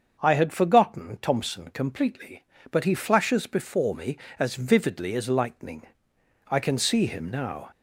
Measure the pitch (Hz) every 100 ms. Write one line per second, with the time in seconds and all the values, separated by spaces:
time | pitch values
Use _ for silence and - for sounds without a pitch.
0 | _ _ 156 147 160 - 180 240 - -
1 | 82 110 - 123 - - 82 - 135 131
2 | 262 - - 92 _ _ - 160 170 185
3 | - 214 - 233 - 170 - 190 123 78
4 | 92 147 - - 127 - 127 220 139 90
5 | 90 120 120 127 117 - 87 80 - _
6 | _ _ _ _ _ 139 151 135 - 233
7 | 165 95 82 127 120 76 - _